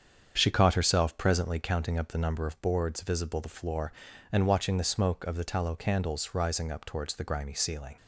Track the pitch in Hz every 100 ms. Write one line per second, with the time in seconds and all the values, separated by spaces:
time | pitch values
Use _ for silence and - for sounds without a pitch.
0 | _ - - - - - 95 90 85 90
1 | 82 - 95 87 82 82 - 87 82 85
2 | 82 82 82 80 78 - 90 87 82 80
3 | - 87 82 80 - - 85 80 78 -
4 | - - - 104 98 98 - 92 90 -
5 | 95 85 87 85 85 92 85 80 - 98
6 | 85 76 - 92 85 82 80 73 - 80
7 | 73 - - 76 71 73 - 78 67 71